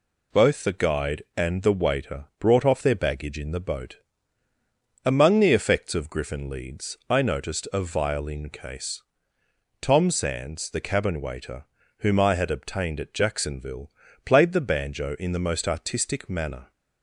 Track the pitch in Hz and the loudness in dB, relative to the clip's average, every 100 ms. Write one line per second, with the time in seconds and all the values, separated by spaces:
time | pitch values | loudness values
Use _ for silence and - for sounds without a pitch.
0 | _ _ _ 101 123 147 - 92 85 73 | _ _ _ 6 6 4 -4 0 0 0
1 | 71 76 - - 85 90 104 98 82 71 | -2 -4 -8 -2 -2 2 2 4 2 0
2 | - 69 - _ 107 123 135 127 139 110 | -6 -14 -14 _ 4 6 4 2 0 2
3 | 73 71 73 76 73 87 90 71 62 - | -2 -2 -8 -8 -6 -6 -4 -8 -8 -18
4 | _ _ _ _ _ _ _ _ _ _ | _ _ _ _ _ _ _ _ _ _
5 | 131 135 156 214 202 113 - 87 - 87 | 0 6 6 6 6 4 4 0 0 -6
6 | 76 78 71 73 69 67 64 69 - - | -4 -6 -6 -6 -6 -8 -10 -14 -14 -16
7 | _ 127 127 71 82 80 - 98 87 80 | _ 0 2 -2 -4 -8 -4 -4 -2 -2
8 | 73 73 73 76 73 - 67 67 - - | -2 -2 -4 -8 -10 -12 -14 -12 -10 -12
9 | _ _ _ _ _ _ _ _ - 143 | _ _ _ _ _ _ _ _ 2 4
10 | 180 - 76 62 67 80 - - - 101 | 4 0 -2 -4 -10 -10 -6 -6 -2 0
11 | 104 80 67 64 - 64 - _ _ _ | 0 -4 -6 -8 -12 -14 -16 _ _ _
12 | 107 98 98 90 85 73 - 98 87 73 | 2 4 4 4 0 -2 -4 -4 -4 -4
13 | 69 - 107 - 85 67 67 64 71 _ | -8 -2 -2 0 -6 -6 -10 -10 -14 _
14 | - _ - 170 175 180 110 76 69 73 | -20 _ 4 6 6 0 0 -2 -2 -6
15 | 71 73 90 87 87 82 - 82 - 120 | -6 -4 -4 -2 -2 -2 -2 -4 -6 -6
16 | - 135 - 90 78 65 - _ _ _ | -4 -6 -6 -4 -4 -8 -18 _ _ _